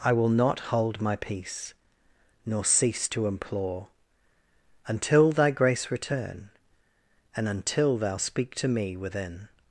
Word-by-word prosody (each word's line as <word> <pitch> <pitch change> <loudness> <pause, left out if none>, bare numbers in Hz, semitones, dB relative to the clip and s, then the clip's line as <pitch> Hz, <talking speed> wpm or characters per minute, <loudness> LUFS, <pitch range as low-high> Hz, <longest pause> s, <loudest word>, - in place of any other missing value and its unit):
I 125 - +4
will 115 -1 +3
not 120 +4 +2
hold 115 -2 0
my 105 -1 -1
peace, 100 -2 -9 0.7
nor 110 -3 -4
cease 115 0 +4
to 110 -2 -2
implore, 95 -2 -6 1.0
until 150 +8 +5
Thy 150 -1 +4
grace 130 -2 +1
return, 125 -4 -5 0.9
and 110 -1 -1
until 120 +7 0
Thou 100 -3 -3
speak 130 +5 -3
to 135 - -2
me 105 -7 -2
within. 95 0 -8
110 Hz, 130 wpm, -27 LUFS, 100-125 Hz, 1.0 s, until